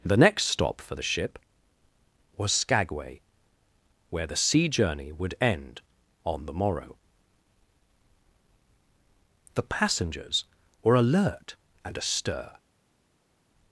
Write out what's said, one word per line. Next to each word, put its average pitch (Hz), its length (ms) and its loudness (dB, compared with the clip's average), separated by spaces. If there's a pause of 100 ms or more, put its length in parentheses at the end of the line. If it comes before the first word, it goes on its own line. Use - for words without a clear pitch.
The 98 140 4
next 196 280 6
stop - 360 -2
for - 140 -10
the - 80 -8
ship - 360 -4 (1000)
was 101 140 -2
Skagway, 73 720 -2 (880)
where 82 160 -4
the 76 100 -8
sea 165 320 2
journey 76 440 0
would 85 300 -6
end 71 400 -2 (440)
on 80 200 -4
the 71 80 -10
morrow. 92 420 -2 (2500)
The 156 60 0
passengers - 840 -4 (380)
were 117 120 8
alert 131 600 2 (280)
and 95 140 -10
astir. - 540 -6 (1200)